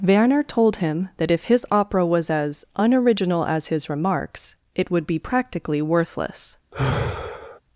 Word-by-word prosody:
Werner 220 +9 +5
told 225 -7 +2
him 170 0 -2
that 160 0 -1
if 170 0 +2
his 240 +1 +3
opera 205 -2 +2
was 170 -2 +1
as 150 -1 -2
unoriginal 205 -7 +3
as 160 -1 -2
his 160 -1 -3
remarks 160 +6 -3 0.2
it 185 - -2
would 170 -3 0
be 160 0 -2
practically 175 -9 -2
worthless. 165 +2 -2
175 Hz, 140 wpm, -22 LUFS, 160-210 Hz, 0.2 s, Werner